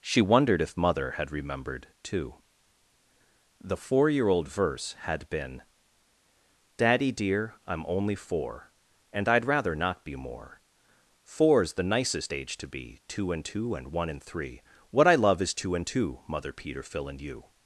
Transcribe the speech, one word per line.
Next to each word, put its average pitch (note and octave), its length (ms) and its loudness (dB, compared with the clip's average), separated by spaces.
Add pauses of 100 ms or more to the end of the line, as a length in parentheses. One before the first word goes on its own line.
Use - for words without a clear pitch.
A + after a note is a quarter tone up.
She - 180 4
wondered G#2+ 420 6
if - 120 -4
Mother D#2+ 360 2
had D2 200 -6
remembered, C2+ 540 -8 (160)
too. D#2 320 -4 (1300)
The F#2+ 140 -4
four C3+ 320 4
year C#3 200 2
old F2 180 2
verse D2+ 540 -2
had D#2 280 -4
been: C2 320 -6 (1120)
Daddy B2+ 360 4
dear, G#2+ 420 -2 (140)
I'm E2 200 -6
only G2 280 0
four C2+ 560 -6 (420)
And G2+ 160 0
I'd A#2 160 4
rather B2 300 0
not F2+ 280 -2
be C#2 120 -10
more. B1 440 -12 (640)
Four's C#3 500 4
the F#2 100 -2
nicest G2 500 -2
age C#2 240 -8
to - 100 -10
be, B1 400 -14
Two F#2+ 240 -4
and D#2+ 140 -4
two A2 300 -4
and C2+ 160 -10
one E2+ 180 -2
and D2 140 -10
three. C2 400 -10 (260)
What D3 180 6
I F3+ 60 8
love G#2 260 6
is F#2 140 0
two F#2 220 -2
and F2 100 -2
two, E2+ 420 -2
Mother, D2 240 -6
Peter, C2+ 300 -10
Phil, C#2 260 -8
and C#2 140 -12
you. C#2 300 -12 (140)